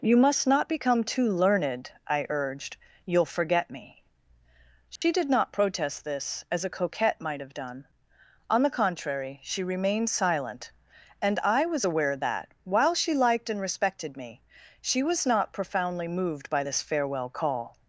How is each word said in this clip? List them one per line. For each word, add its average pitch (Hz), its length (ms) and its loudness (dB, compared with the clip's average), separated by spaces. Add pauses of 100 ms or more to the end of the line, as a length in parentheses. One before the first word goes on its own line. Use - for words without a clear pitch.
"You 233 140 6
must 269 300 4
not 277 200 4
become 247 360 0
too 240 280 0
learned," 175 600 2 (160)
I 147 200 0
urged. 143 500 -4 (280)
"You'll 175 200 4
forget 170 440 0
me." 120 360 -16 (840)
She - 220 0
did 320 180 0
not 247 220 2
protest 190 540 -2
this - 480 -6
as 170 100 -2
a 185 80 -4
coquette - 500 -2
might 151 200 -6
have 135 120 -10
done. 131 320 -10 (640)
On 233 140 4
the 285 80 4
contrary, 139 720 -2
she - 220 -4
remained 196 440 0
silent, 147 600 0 (500)
and 202 200 2
I 240 260 2
was 302 180 -2
aware 156 320 0
that 123 380 -4 (100)
while 240 300 2
she 330 220 -2
liked 240 340 2
and 208 100 -4
respected 185 600 -2
me, 120 240 -14 (400)
she 262 200 0
was 330 220 0
not 226 300 2
profoundly 180 540 -2
moved 175 420 -4
by 143 120 0
this 139 220 -4
farewell 139 460 -2
call. 127 480 -4 (120)